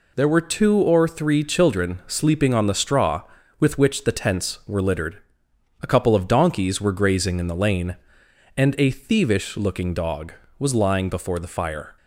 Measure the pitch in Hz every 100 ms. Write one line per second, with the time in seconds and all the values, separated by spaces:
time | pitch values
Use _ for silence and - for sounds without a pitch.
0 | _ - 147 165 165 - 214 208 175 165
1 | 165 - 151 147 147 - 175 98 87 90
2 | - - 156 156 135 120 104 98 - 139
3 | 90 76 - - _ _ 151 - 139 -
4 | - - 117 92 - - - 101 95 87
5 | 80 - _ _ _ _ _ _ - 127
6 | 120 104 92 117 175 - 92 95 101 92
7 | 101 95 92 87 87 85 104 92 87 -
8 | _ _ _ _ _ - 135 139 139 123
9 | - 220 143 98 - - 98 92 90 85
10 | 82 76 80 - _ _ 139 120 98 95
11 | 92 92 - 87 90 - 82 76 - _